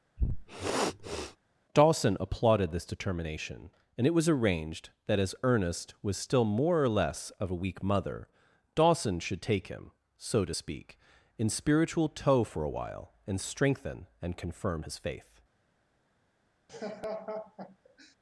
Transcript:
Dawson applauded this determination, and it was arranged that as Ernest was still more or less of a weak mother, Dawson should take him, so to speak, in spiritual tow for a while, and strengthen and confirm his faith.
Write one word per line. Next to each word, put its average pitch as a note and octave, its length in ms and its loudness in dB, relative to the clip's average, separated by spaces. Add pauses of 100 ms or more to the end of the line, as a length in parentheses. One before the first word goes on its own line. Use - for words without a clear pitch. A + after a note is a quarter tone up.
(1700)
Dawson D3 460 6
applauded G2 540 2
this F2 120 -4
determination, D#2+ 840 -6 (260)
and A2 100 2
it E3 80 4
was E3 140 4
arranged F2+ 600 0 (160)
that G#2 120 2
as F#2+ 240 0
Ernest G#2 600 2
was G2+ 140 -2
still B2 280 2
more D3 380 2
or B2+ 60 2
less G2 500 0
of F#2 120 -2
a F2+ 40 -2
weak F2+ 280 -4
mother, E2+ 460 -2 (460)
Dawson D#3 440 2
should F2 240 -6
take G2+ 240 0
him, - 240 -14 (260)
so - 280 0
to D#2+ 100 -4
speak, - 440 -10 (400)
in A2 120 0
spiritual D#3 600 2
tow C3 360 2
for - 180 -6
a D2 80 -2
while, A1+ 420 -8 (160)
and G2 140 -2
strengthen - 680 -2 (140)
and F2 160 -6
confirm E2+ 460 -4
his D2 180 -10
faith. - 420 -10 (2750)